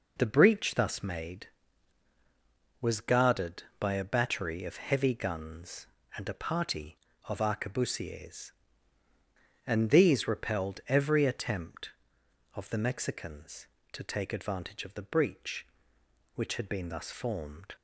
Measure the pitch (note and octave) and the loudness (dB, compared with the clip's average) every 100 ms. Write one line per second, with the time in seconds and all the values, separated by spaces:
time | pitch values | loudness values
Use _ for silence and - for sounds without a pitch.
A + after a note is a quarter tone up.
0 | _ - A#2 C3+ G3+ G#3 - - G#2+ - | _ -2 2 8 8 8 0 0 0 -2
1 | G2 E2+ E2 F#2 - _ _ _ _ _ | -4 -4 -6 -10 -14 _ _ _ _ _
2 | _ _ _ _ _ _ _ _ A#2+ A2 | _ _ _ _ _ _ _ _ 0 0
3 | - B2 B2+ A#2+ F2 - - _ G2+ G2 | 2 6 6 4 -2 -8 -20 _ 0 0
4 | F#2+ B2 A#2+ - F2 E2+ F2+ - - C3+ | 0 0 0 -2 -4 -4 -6 -10 0 2
5 | C3+ A#2 G2 E2 D#2+ D#2+ E2+ - - _ | 2 2 -2 -4 -8 -12 -12 -14 -16 _
6 | _ - F#2+ - - E3+ E3+ - D2+ - | _ -8 -8 -6 -2 -2 -2 -4 -8 -16
7 | _ _ - G2+ G#2+ G#2 G2+ B2+ B2 - | _ _ -6 0 0 0 -2 -2 -2 -2
8 | F2 F2 E2 - - _ _ _ _ _ | -6 -8 -12 -14 -16 _ _ _ _ _
9 | _ _ _ _ _ _ - A2+ A2 D3+ | _ _ _ _ _ _ -2 2 8 8
10 | F#3+ C3 - G#2+ - G#2+ F#2+ G2 - C#3 | 8 6 2 -2 -2 -2 -2 -6 2 2
11 | C#3+ D3+ C#3 - - G2 E2 - - _ | 4 2 2 0 -4 -4 -4 -12 -16 _
12 | _ _ _ _ _ - - G#2+ A#2 - | _ _ _ _ _ -10 -6 -2 -2 -2
13 | - - E2+ D2+ D2+ - - _ _ - | -6 -6 -10 -12 -14 -18 -18 _ _ -12
14 | G2+ G#2+ G2 G2+ - F#2+ F2 - F#2 G#2 | -6 -4 -4 -4 -4 -6 -6 -10 -10 -10
15 | G2 D#3+ B2 - - - - _ _ _ | -2 0 0 -4 -10 -12 -12 _ _ _
16 | _ _ _ - A2+ - G2+ G2+ F2 E2 | _ _ _ -6 -4 -4 -4 -4 -4 -6
17 | - - A#2+ G2 D2+ D#2 F#2+ - | -8 -6 -4 -4 -6 -10 -16 -18